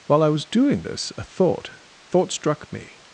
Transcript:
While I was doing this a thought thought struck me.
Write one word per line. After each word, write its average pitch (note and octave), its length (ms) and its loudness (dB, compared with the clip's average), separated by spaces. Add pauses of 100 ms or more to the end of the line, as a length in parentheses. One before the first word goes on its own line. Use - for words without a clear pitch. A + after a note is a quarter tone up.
While D3+ 160 4
I D#3 60 4
was D3+ 160 0
doing A#3+ 380 2
this - 360 -8
a - 60 -8
thought - 480 -2 (360)
thought F3+ 240 0
struck - 400 -4
me. - 280 -14 (140)